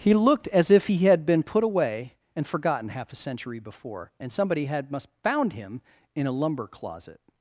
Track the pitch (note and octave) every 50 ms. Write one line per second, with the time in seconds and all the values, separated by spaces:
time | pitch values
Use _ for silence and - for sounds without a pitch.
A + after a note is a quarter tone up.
0 | - G3+ G#3+ G#3+ G#3+ C4 D4+ - - - G3+ F3+ E3 - G3+ G3+ - - G3+ E3+
1 | F#3 G3 F#3 E3 D3+ D#3+ E3+ D#3+ D3+ - - G#3+ A3+ A3+ G3+ F3+ D3+ A#2 G#2+ A2+
2 | B2 C3 _ _ _ _ _ E3 C#3+ - - D#3 - E3 D3 A#2+ A2 G#2+ G2 B2+
3 | A#2+ _ - - - C#3+ B2+ A#2 - B2+ A#2 A2+ G#2+ A2 - - - B2 G#2+ F2+
4 | E2+ - _ _ C3 B2 - - G3 F#3+ F3 D3+ C#3+ C3+ D3+ D3 C3+ C#3 C#3+ C#3
5 | - _ _ _ _ G#3 C#4 D4+ C#4 G3+ A2+ A#2+ G2+ F#2+ A2 B2+ _ _ _ _
6 | _ _ _ D3+ C#3 C3+ B2+ C3+ D3 D#3+ D#3 C3 A2 - - - - F#2+ E2 E2
7 | - E2 D#2+ _ _ _ _ _